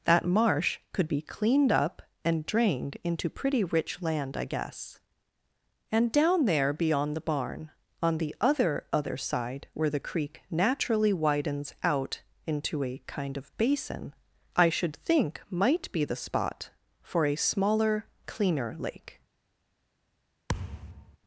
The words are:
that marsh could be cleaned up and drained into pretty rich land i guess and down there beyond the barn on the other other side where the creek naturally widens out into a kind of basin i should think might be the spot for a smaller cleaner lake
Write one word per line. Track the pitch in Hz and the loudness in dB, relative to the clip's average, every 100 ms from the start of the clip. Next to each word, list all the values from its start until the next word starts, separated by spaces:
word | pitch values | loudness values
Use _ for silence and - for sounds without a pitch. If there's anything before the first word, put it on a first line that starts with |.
that | - 170 | 4 2
marsh | 180 190 226 147 - - _ | 4 2 4 2 0 -4 _
could | - 160 | -2 0
be | 143 | -2
cleaned | - - 214 277 277 | -4 -2 2 4 6
up | 139 151 - - _ | 4 2 -4 -20 _
and | 170 165 156 | 0 0 0
drained | 220 233 131 139 - | 2 2 0 -4 -6
into | 175 170 160 | -4 -2 -4
pretty | - 277 262 | -2 0 0
rich | 180 165 - - | 2 0 0 -4
land | 170 156 135 123 | -2 -2 -2 -6
i | 131 | -4
guess | 127 - - - - _ _ _ _ _ _ _ _ _ | -4 -6 -10 -16 -18 _ _ _ _ _ _ _ _ _
and | 220 233 | 0 2
down | 294 320 370 240 | 4 4 4 4
there | 156 139 | 2 2
beyond | 147 160 143 147 151 | 2 2 2 0 -2
the | |
barn | - 147 127 143 156 _ _ _ | -2 -2 -2 -6 -12 _ _ _
on | 165 160 | -2 0
the | 156 - | -4 0
other | 262 294 185 143 - | 0 2 2 0 -2
other | 151 151 127 | -2 -2 -6
side | - 135 120 135 - | -4 -4 -4 -8 -10
where | - 156 | -2 -2
the | 147 | -2
creek | - 170 143 - _ | -4 -4 -4 -8 _
naturally | 160 208 262 - 220 214 | 0 0 0 0 2 2
widens | 180 156 147 143 143 143 - | 2 2 0 0 -4 -6 -4
out | 175 143 135 - _ _ - | 0 0 -2 -10 _ _ -4
into | 151 - 147 | -4 -2 -4
a | 131 131 - | -4 -6 -8
kind | - 139 135 | -6 -6 -6
of | 135 - | -10 -2
basin | 240 285 - - 143 - _ _ _ - | 0 0 -2 -8 -8 -14 _ _ _ 2
i | 170 | 4
should | - 165 - | 2 -4 -4
think | - 330 160 - - | 2 2 2 -2 -6
might | 175 208 320 - | 0 2 2 -2
be | - 147 | -2 -2
the | 123 | -2
spot | - 123 98 - - _ _ _ | -2 -2 -2 -6 -16 _ _ _
for | - 170 147 | -4 0 0
a | 143 | 0
smaller | - - 196 214 220 214 - _ - | -2 0 0 2 0 -2 -6 _ -16
cleaner | - 196 151 113 160 | 0 2 2 -2 -4
lake | 127 - - - _ _ _ _ _ _ _ _ _ _ _ _ _ - - - - - - _ | -8 -8 -20 -20 _ _ _ _ _ _ _ _ _ _ _ _ _ -4 -4 -12 -14 -18 -20 _